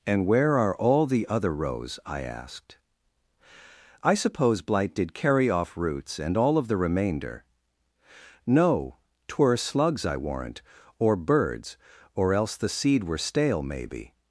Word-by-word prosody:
"And 100 -2 +1
where 135 +8 +4
are 100 -7 +2
all 135 +7 +4
the 125 -6 0
other 105 -6 -1
rows," 75 -5 -6
I 70 -2 -7
asked; 60 -2 -12 1.3
"I 175 - +5
suppose 140 - +1
blight 100 -2 -1
did 90 -5 -3
carry 135 -4 +3
off 85 -5 -2
roots 80 -5 -5
and 80 +4 -3
all 145 +7 +3
of 150 -7 0
the 110 -3 0
remainder?" 90 -4 -2 1.0
"No, 140 - +3 0.3
'twere 125 -5 +3
slugs, 145 +3 0
I 70 - -2
warrant, 65 -3 -8 0.4
or 110 -1 +4
birds, 85 -5 -1 0.4
or 95 -1 +2
else 105 +1 -1
the - - -3
seed 140 -5 +1
were 85 -3 -4
stale, 140 - 0
maybe." 70 -3 -10
100 Hz, 145 wpm, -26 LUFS, 80-130 Hz, 1.3 s, I